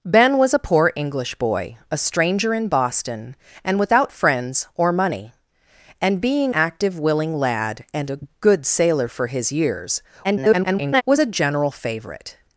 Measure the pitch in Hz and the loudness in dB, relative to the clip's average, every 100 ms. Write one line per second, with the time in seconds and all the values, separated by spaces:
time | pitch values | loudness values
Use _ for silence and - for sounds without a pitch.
0 | - 214 254 269 262 285 - 160 165 - | 4 6 6 4 4 2 2 4 4 0
1 | 147 139 123 - 117 98 90 117 _ 156 | -4 -4 -6 -4 -2 -2 -4 -12 _ -6
2 | - 175 165 196 226 226 220 143 123 - | -4 0 0 0 -2 -2 0 0 0 -4
3 | - 113 117 131 _ - 185 196 202 233 | -8 -10 -12 -18 _ -10 -4 -2 2 2
4 | 277 - 165 127 123 135 - - 175 175 | 2 0 0 0 -4 -8 -8 -2 0 2
5 | 190 104 110 _ _ _ _ _ - _ | -2 -4 -10 _ _ _ _ _ -20 _
6 | 185 190 240 285 269 160 160 _ 202 175 | -2 0 0 0 0 0 -2 _ -4 0
7 | 156 151 160 156 131 113 110 110 - 151 | 0 0 -2 -2 0 0 -4 -8 -8 -8
8 | 143 139 143 _ 208 190 135 - 170 156 | -6 -8 -12 _ 4 4 0 0 2 2
9 | 120 - 120 131 113 147 151 87 87 - | -2 -4 -4 -2 -4 -2 -2 -2 -6 -10
10 | _ - 190 202 214 180 185 196 - 269 | _ -8 -4 0 2 2 2 -2 0 0
11 | 254 285 277 196 143 147 143 - 120 113 | 2 2 2 0 0 0 -2 -4 -8 -8
12 | 113 - - - _ | -10 -14 -16 -20 _